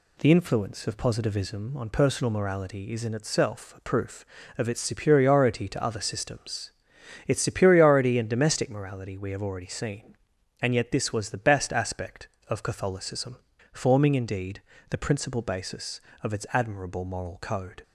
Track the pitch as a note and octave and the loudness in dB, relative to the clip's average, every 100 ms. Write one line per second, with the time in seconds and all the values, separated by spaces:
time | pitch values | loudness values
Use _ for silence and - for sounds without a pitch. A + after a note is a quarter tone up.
0 | _ - C#3+ F3 F3 A#2 G2 - - G#2 | _ 0 6 6 4 -2 -2 -6 -8 -2
1 | B2+ A2 A2 G#2 F#2 G2+ A2 C#3+ A2+ - | 0 0 -2 -2 -4 -6 -8 -8 -4 2
2 | C#3 - B2 G#2+ G2 G2 F#2+ G2+ G#2 A2+ | 2 2 -2 -2 -2 -4 -8 -10 -8 -6
3 | A2+ A2 - - B2 A#2+ - - - B2 | -6 -8 -2 0 0 -2 -16 -16 -2 -2
4 | - - - - - - A#2 A#2+ - A2 | -2 -12 -20 -20 -14 -4 -4 -2 -6 -2
5 | - D3 C3 C#3+ B2+ - G2 - A#2+ A2 | 4 6 6 6 4 0 -8 -4 -4 -4
6 | - - - A2+ - - - _ _ _ | -6 -6 -10 -12 -12 -14 -14 _ _ _
7 | - - - F#3+ - - F#3 F3 D3+ C#3 | -20 -12 -4 0 0 6 8 10 8 8
8 | B2+ A#2+ A2 A#2 D#3 - - G#2 F#2+ F#2+ | 4 0 0 0 2 0 -4 -6 -10 -10
9 | F#2+ F#2+ G2+ G2 G2+ F#2 F2+ - A#2 G2 | -10 -8 -8 -4 -4 -6 -10 -8 -8 -8
10 | - _ _ _ _ _ B2 B2 A#2 C#3 | -16 _ _ _ _ _ 0 0 0 -2
11 | - A#2 G2 - - C#3+ - A#2+ A2 - | 0 -4 -4 0 4 4 2 -2 -2 -6
12 | F#2+ - - _ - A2 - G#2+ G2 F#2 | -10 -12 -20 _ -6 -4 -4 -4 -6 -6
13 | - - B2 B2 _ _ _ - C3 C3 | -8 -8 -10 -12 _ _ _ -2 4 6
14 | D3 C#3 A2 G2+ F#2 G#2 _ - _ - | 6 2 -2 -4 -6 -10 _ -20 _ -6
15 | - D3 - B2 A2 F#2+ - - - - | 0 0 0 -4 -4 -6 -6 -10 -12 -12
16 | _ - A2+ G#2 - B2+ A#2 G2 F#2 F2+ | _ -10 -6 -6 -2 -2 -2 -6 -6 -6
17 | F#2 F#2 F2+ F#2 - G2+ F2+ - - | -6 -6 -8 -10 -6 -6 -6 -18 -20